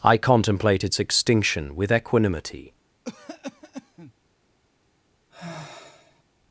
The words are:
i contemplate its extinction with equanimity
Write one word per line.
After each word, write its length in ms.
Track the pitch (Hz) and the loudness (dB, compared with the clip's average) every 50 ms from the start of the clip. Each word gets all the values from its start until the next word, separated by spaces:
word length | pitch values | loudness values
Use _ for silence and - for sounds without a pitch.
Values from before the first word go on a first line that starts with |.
| - | 6
i 140 | 107 117 | 4 4
contemplate 640 | 110 - - 127 113 101 113 104 90 - 107 98 95 | 4 4 4 4 4 4 2 -2 2 2 2 2 2
its 160 | - 95 - | 0 -4 -4
extinction 760 | - 104 - - - - - 117 110 98 - - 85 76 69 73 | -4 -4 -2 -2 0 2 2 2 2 2 0 -4 -4 -8 -8 -4
with 160 | 82 101 101 | -4 0 0
equanimity 800 | 117 113 - - - 117 110 101 87 76 - - - 69 64 - _ _ _ _ _ _ _ 240 - - - - - _ - 277 _ _ - _ _ 269 _ _ _ - 165 131 _ _ _ _ _ _ _ _ _ _ _ _ _ _ _ _ _ _ _ _ _ _ _ _ _ - 175 170 160 156 151 143 - - - - _ _ _ _ _ _ _ _ _ _ _ _ | 0 -2 0 0 2 2 2 2 0 -4 -8 -12 -16 -16 -20 -20 _ _ _ _ _ _ _ -18 -18 -16 -20 -20 -20 _ -16 -18 _ _ -20 _ _ -20 _ _ _ -20 -20 -20 _ _ _ _ _ _ _ _ _ _ _ _ _ _ _ _ _ _ _ _ _ _ _ _ _ -18 -16 -16 -14 -14 -16 -18 -20 -20 -20 -20 _ _ _ _ _ _ _ _ _ _ _ _